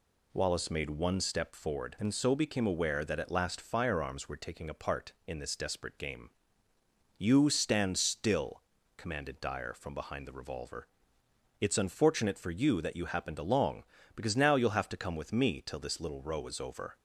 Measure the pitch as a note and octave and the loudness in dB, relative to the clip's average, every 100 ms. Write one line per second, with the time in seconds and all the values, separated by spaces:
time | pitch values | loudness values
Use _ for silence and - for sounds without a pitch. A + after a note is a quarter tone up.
0 | _ _ _ - F#2 F2 - F2+ D2+ D2+ | _ _ _ 2 4 4 0 -2 -2 0
1 | F2 F#2+ - - D#2+ - D#2+ C#2+ B1+ - | 0 2 0 -2 -4 -4 -4 -4 -6 -4
2 | G#2 G2+ B2+ C#3 D3+ C3+ A2+ E2 D#2+ D2 | -4 0 2 2 0 2 0 2 0 0
3 | D2+ D2+ - F2+ F2+ - - A#2 B2 F2+ | -2 -4 0 0 0 -4 -4 0 2 0
4 | C#2 C2+ - D2 - E2+ E2 - - D#2 | -2 -6 -10 -10 -10 -8 -10 -6 -2 -2
5 | - _ - D#2+ C#2 - D2+ - B1+ _ | -4 _ -10 -8 -6 -6 -6 -6 -10 _
6 | C#2+ A#1+ A#1 _ _ _ _ _ _ _ | -8 -8 -14 _ _ _ _ _ _ _
7 | _ _ G2+ C3+ D3 C#3 - G#2+ F#2+ F#2 | _ _ 6 6 6 2 2 2 2 2
8 | - - A2 F2 B1+ - _ _ _ - | 0 2 2 2 0 -8 _ _ _ -12
9 | F2 D2+ C2+ C2 C#2 C2 A#1+ - - C#2 | -8 -6 -8 -8 -6 -4 -6 -10 -10 -8
10 | - C#2 C2+ C2 C2 B1+ B1 A#1 - _ | -8 -10 -10 -12 -10 -10 -8 -12 -14 _
11 | _ _ _ _ _ _ G#2 - F#2+ - | _ _ _ _ _ _ 0 2 0 6
12 | D#3 D#3 G#2 F#2+ F#2 E2+ D3 F#2+ D#2+ E2+ | 4 6 0 0 -6 0 2 2 0 -4
13 | E2 E2+ - D2+ D#2 C3+ F#2 - - - | -4 -4 -4 -6 0 2 2 -2 -14 -20
14 | - - A2 A2 D3 C#3+ A#2 G#2 - F#2 | -16 -6 -2 4 4 6 4 2 -2 -4
15 | F#2 E2 D2+ A2 C3 C#2 - D#2 C#2 - | -4 -4 -2 2 2 0 -6 -6 -6 -4
16 | D#2+ C#2 C#2 D#2 B1+ - C2 - G1+ - | -6 -6 -4 -4 -4 -8 -8 -8 -10 -10